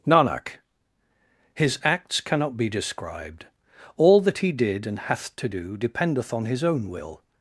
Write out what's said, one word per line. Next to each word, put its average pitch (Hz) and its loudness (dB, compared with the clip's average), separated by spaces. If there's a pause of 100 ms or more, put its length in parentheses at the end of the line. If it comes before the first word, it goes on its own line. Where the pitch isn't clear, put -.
Nanak, 143 2 (1000)
His 143 0
acts - 0
cannot 147 -2
be 110 0
described. 82 -8 (520)
All 190 8
that 190 0
He 180 0
did 107 0
and 104 -4
hath - -6
to 120 -6
do 95 -8
dependeth 123 -2
on 113 -4
His 127 -4
own 143 -2
will. 80 -12 (180)